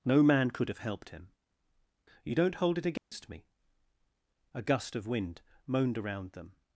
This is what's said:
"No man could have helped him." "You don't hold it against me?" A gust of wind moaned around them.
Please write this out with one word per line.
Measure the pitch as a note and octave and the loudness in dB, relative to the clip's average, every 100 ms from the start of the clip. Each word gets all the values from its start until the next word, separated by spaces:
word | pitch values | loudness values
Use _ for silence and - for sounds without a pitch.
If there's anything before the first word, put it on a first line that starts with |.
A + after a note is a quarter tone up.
"No | - C#3 | 6 6
man | D3 C#3 B2+ | 8 6 2
could | - A#2 | 0 -4
have | G2+ | -2
helped | A2+ G2 - | -6 -8 -10
him." | D#2+ F2 _ _ _ _ _ _ _ _ - | -18 -20 _ _ _ _ _ _ _ _ -14
"You | - | -4
don't | - F3+ | 0 0
hold | F3 F3 F3 | 2 0 0
it | F3 | -2
against | D3+ _ - - | -6 _ -18 -14
me?" | E2 _ _ _ _ _ _ _ _ _ _ _ | -18 _ _ _ _ _ _ _ _ _ _ _
A | A#2+ | -8
gust | G#2+ C3 - | 0 0 0
of | A#2+ | -8
wind | G#2 A#2+ F#2 E2+ _ - - | -4 -2 -2 -8 _ -20 -4
moaned | C3 C3 A#2 | 0 0 -2
around | G#2 G2+ F#2 | -6 -8 -10
them. | F2+ E2+ _ _ | -14 -18 _ _